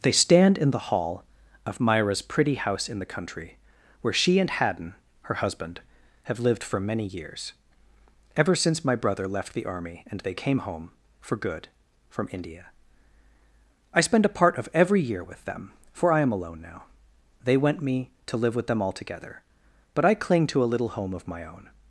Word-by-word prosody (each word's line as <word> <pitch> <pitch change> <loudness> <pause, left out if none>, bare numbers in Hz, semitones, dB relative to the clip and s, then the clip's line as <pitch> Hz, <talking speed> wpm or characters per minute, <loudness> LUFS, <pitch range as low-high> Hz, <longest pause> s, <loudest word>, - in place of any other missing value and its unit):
They - - +4
stand 190 +3 +8
in 145 -3 +3
the 120 -4 -5
hall - - -2 0.4
of - - -8
Myra's 110 -4 +2
pretty 150 +2 +1
house 100 -6 -3
in 115 - -8
the 95 - -6
country, - - -11 0.4
where - - -1
she 180 +2 +5
and 185 -3 +1
Haddon, 85 +1 -2 0.3
her - - -4
husband, 85 +1 -5 0.4
have - - -6
lived 120 -2 +1
for 100 - -3
many 110 +2 -3
years, 90 -5 -10 0.8
ever 165 +4 +4
since 160 -1 +1
my 130 -2 +3
brother 100 -4 -2
left 95 -1 -6
the - - -6
army 85 -2 -9
and 100 - -9
they 90 - -5
came 135 +7 -1
home 85 -6 -10 0.3
for - - -5
good - - -7 0.4
from - - -6
India. 85 -3 -12 1.3
I 170 - +6
spend 215 +6 +4
a 205 - 0
part 175 0 +5
of - - -7
every 180 +4 +5
year 110 - -4
with - - -19
them, - - -10 0.2
for 175 0 +2
I 155 -1 +5
am 135 -4 +2
alone 85 -5 -7
now. 85 0 -18 0.6
They 125 +2 +4
went 145 +1 +1
me 130 -2 -2 0.2
to 125 - -4
live 120 0 0
with 120 - -2
them 115 -3 -1
altogether, 95 -1 -8 0.5
but - - +2
I 215 - +7
cling 175 -6 +2
to 135 -2 +2
a 120 - 0
little 120 -1 -1
home 100 -4 -6
of 90 - -11
my 85 -2 -10
own. 90 +5 -19
115 Hz, 190 wpm, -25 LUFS, 95-150 Hz, 1.3 s, stand